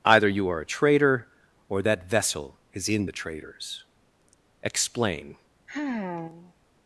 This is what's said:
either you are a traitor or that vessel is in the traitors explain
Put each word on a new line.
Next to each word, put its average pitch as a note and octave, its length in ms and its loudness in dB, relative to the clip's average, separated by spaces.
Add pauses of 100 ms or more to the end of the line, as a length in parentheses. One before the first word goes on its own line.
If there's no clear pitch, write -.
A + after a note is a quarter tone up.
either G#2+ 240 8
you G2 220 0
are E2 120 -2
a D2+ 40 -10
traitor C#3+ 600 2 (420)
or G2 120 -2
that F#2+ 280 0
vessel D#2+ 500 -2 (140)
is G2 160 -6
in G#2 160 0
the F#2 100 -4
traitors - 720 -12 (760)
explain E2+ 760 -4 (1500)